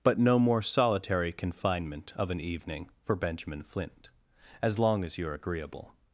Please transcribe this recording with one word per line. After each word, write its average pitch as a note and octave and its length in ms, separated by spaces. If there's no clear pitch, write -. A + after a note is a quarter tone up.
But - 160
no B2 200
more A#2+ 220
solitary G2 680
confinement F2 840
of F#2 140
an F2 100
evening E2 480
for G#2+ 120
Benjamin E2 480
Flint, - 460
as G#2+ 180
long A2 240
as E2 140
you're D#2 160
agreeable." D2+ 640